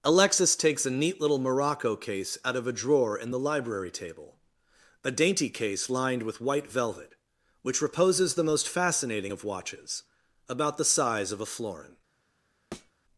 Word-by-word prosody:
Alexis 180 +2 +7
takes 155 -2 +2
a 135 - 0
neat 155 +7 -1
little 150 -1 +3
morocco 135 -1 0
case 95 -1 -6
out 125 - -1
of 125 -2 -4
a 125 - -1
drawer 125 -2 +2
in 120 +2 -7
the 125 - -3
library 120 - -3
table, - - -12 0.7
a - - -1
dainty 175 +3 +3
case 100 +2 -3
lined 130 -2 -1
with 110 0 -7
white 140 +4 -2
velvet, 120 -6 -4 0.5
which 130 +2 0
reposes 180 +4 +3
the 170 - +1
most 155 -2 +2
fascinating 130 - 0
of 100 - -9
watches, 95 -5 -7 0.5
about 150 -1 -2
the 155 - -1
size 105 -7 +3
of 105 0 -7
a 110 - -6
florin. - - -9
135 Hz, 160 wpm, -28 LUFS, 115-155 Hz, 0.7 s, Alexis